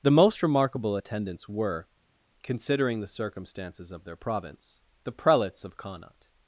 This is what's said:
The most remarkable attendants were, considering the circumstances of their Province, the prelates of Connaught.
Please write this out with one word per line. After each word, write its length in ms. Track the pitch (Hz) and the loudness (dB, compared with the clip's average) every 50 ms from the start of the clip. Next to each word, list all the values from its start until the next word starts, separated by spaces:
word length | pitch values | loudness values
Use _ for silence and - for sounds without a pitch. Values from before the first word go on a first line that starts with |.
| - | 6
The 80 | 139 | 8
most 300 | 143 151 185 220 - - | 8 8 8 6 6 2
remarkable 560 | - 160 143 139 135 127 - 131 110 107 101 | 0 2 4 4 2 2 0 -2 -2 0 0
attendants 540 | 98 - - 113 107 104 95 87 85 - - | 0 -2 -4 -6 -4 -4 -6 -6 -10 -12 -8
were, 400 | 104 107 110 101 87 80 - _ _ _ _ _ _ _ _ _ _ _ | -4 -2 -2 -2 -2 -4 -8 _ _ _ _ _ _ _ _ _ _ _
considering 580 | - - 123 117 - - 143 139 135 123 117 110 | -6 -6 -6 -4 0 -2 0 2 2 0 0 -2
the 60 | 101 | -6
circumstances 880 | - - - 110 101 _ 98 92 - - - 95 90 90 - 90 87 | -8 -6 -6 -6 -6 _ -10 -14 -12 -10 -10 -10 -10 -12 -14 -14 -14
of 100 | 92 80 | -14 -14
their 140 | 87 95 85 | -12 -14 -16
Province, 640 | _ - 123 110 101 85 78 73 _ - - - - _ _ _ _ _ | _ -4 -4 -4 -4 -4 -8 -16 _ -20 -20 -20 -20 _ _ _ _ _
the 80 | 123 | -12
prelates 520 | 117 - - - 160 127 107 92 - - - | -12 0 4 4 6 6 4 -2 -4 -10 -14
of 120 | 92 - | -14 -14
Connaught. 520 | - - 101 95 85 - - _ _ - _ _ _ _ | -12 -12 -12 -12 -12 -16 -20 _ _ -20 _ _ _ _